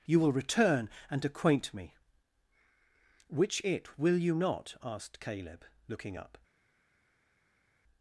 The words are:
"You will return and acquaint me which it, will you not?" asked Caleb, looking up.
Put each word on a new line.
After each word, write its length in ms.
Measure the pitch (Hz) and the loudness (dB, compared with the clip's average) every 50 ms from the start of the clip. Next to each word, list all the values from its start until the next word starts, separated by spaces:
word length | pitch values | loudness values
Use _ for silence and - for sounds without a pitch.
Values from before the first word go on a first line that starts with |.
| _ | _
"You 140 | - 160 170 | 4 4 6
will 120 | 160 151 | 6 6
return 580 | 123 135 - - - 226 226 190 151 123 113 104 - - - - | 2 2 -2 0 2 4 4 6 4 2 0 -6 -12 -20 -10 -6
and 140 | 147 139 143 | -4 -4 -4
acquaint 500 | 143 - - - 170 143 135 - - - | -4 -6 2 4 4 4 4 0 -6 -10
me 220 | 98 87 85 _ _ _ _ _ _ _ _ _ _ _ _ _ _ _ _ _ _ _ _ _ _ _ _ _ _ _ _ | -10 -12 -12 _ _ _ _ _ _ _ _ _ _ _ _ _ _ _ _ _ _ _ _ _ _ _ _ _ _ _ _
which 340 | 170 135 185 208 - - - | 0 0 0 0 0 -4 -2
it, 360 | 196 170 107 - - - - | -2 -2 -2 -6 -12 -8 0
will 180 | 147 175 175 | 2 2 2
you 160 | 180 170 175 165 | 4 2 2 0
not?" 420 | 160 180 180 117 - - - - - - | 2 0 0 -2 -4 -8 -14 -18 -12 -10
asked 360 | 123 110 101 - - - - | -10 -10 -10 -12 -16 -18 -14
Caleb, 440 | - 135 110 98 92 82 82 82 - - _ _ _ | -10 -8 -8 -8 -10 -12 -14 -16 -20 -20 _ _ _
looking 300 | - 113 - - 107 92 | -12 -12 -10 -8 -10 -10
up. 220 | 85 - - - - _ _ _ _ _ _ _ _ _ _ _ _ _ _ _ _ _ _ _ _ _ _ _ _ _ _ _ _ _ _ _ _ | -10 -12 -14 -20 -20 _ _ _ _ _ _ _ _ _ _ _ _ _ _ _ _ _ _ _ _ _ _ _ _ _ _ _ _ _ _ _ _